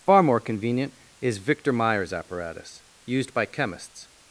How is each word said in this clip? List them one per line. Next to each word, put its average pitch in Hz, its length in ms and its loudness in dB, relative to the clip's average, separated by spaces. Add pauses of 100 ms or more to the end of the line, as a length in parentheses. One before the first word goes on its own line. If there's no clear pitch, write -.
Far 190 180 8
more 127 160 4
convenient 120 560 -4 (260)
is 123 160 -2
Victor 135 340 -2
Meyer's 110 400 0
apparatus, 85 720 -10 (240)
used 123 300 -4
by 113 100 0
chemists. - 640 -8 (200)